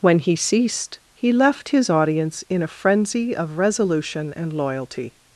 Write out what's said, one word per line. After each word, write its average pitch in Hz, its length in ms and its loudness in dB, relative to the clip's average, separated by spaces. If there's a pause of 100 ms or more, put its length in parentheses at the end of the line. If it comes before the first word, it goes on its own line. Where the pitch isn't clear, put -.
When 175 180 6
he 170 160 0
ceased - 640 -2 (140)
he 240 180 0
left 262 380 2
his 269 200 2
audience 156 600 0
in 180 120 0
a 160 60 -2
frenzy 214 680 0
of 156 220 -6
resolution 165 760 0
and 165 160 -6
loyalty. 131 640 -6 (220)